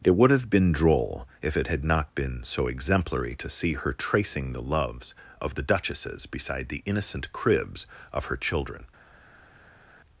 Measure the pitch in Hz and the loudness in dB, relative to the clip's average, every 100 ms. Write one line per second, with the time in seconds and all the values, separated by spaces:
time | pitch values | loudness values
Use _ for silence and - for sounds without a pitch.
0 | 92 90 127 135 120 101 92 78 80 69 | 4 6 6 6 4 4 6 6 4 4
1 | 52 50 - - 76 78 69 71 78 80 | 2 -6 -12 -4 -2 0 0 -2 2 0
2 | 73 - 65 62 - - 64 65 67 95 | 0 -4 -4 -4 -4 -2 -2 -2 0 0
3 | 85 65 60 60 - - 87 76 69 65 | 2 -4 -4 -6 -6 -2 -2 -2 -4 -4
4 | - 104 104 76 65 62 62 78 64 60 | 0 2 2 -2 -4 -6 -2 -2 -2 -6
5 | - - - - 78 - 71 95 - - | -14 -14 -20 -8 -6 -6 0 0 0 -4
6 | - - - - - 67 65 71 - 104 | -6 -8 -10 -4 -4 -4 -6 -8 -2 -2
7 | - 69 - - 117 78 50 - - - | -2 -4 -8 -2 2 2 2 -8 -10 -14
8 | - - - 64 - 76 67 - - _ | -8 -6 -4 -4 -2 -2 -2 -10 -16 _
9 | - - - - - - - - - - | -20 -20 -20 -20 -20 -20 -20 -20 -20 -20
10 | _ _ | _ _